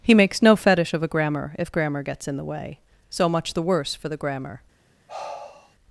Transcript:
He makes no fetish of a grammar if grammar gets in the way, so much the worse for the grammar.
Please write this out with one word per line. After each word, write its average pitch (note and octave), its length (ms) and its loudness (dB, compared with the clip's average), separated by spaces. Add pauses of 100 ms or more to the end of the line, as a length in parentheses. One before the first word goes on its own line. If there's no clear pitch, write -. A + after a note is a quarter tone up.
He A#3 100 6
makes G3+ 280 4
no A3 140 8
fetish F3+ 400 2
of D#3+ 100 -2
a D#3+ 40 -4
grammar D3+ 500 -2
if E3+ 140 -6
grammar D3 300 -2
gets C#3 240 -8
in C#3 120 -6
the D3+ 60 -8
way, D3+ 340 -10 (320)
so F3 180 0
much E3 240 -2
the F3 100 -2
worse E3 320 0
for - 140 -12
the D3+ 80 -6
grammar. C3+ 460 -8 (1300)